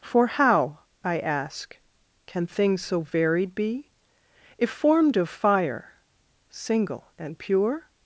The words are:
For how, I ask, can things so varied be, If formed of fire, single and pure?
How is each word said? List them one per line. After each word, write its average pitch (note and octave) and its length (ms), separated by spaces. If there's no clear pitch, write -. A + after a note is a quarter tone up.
For A#3+ 240
how, G3 540
I F3 160
ask, - 580
can F3 220
things G3 360
so F3 180
varied E3 520
be, A3 380
If A#3 140
formed D#4 440
of F3 140
fire, F#3 640
single G#3+ 720
and D#3+ 180
pure? G#3 540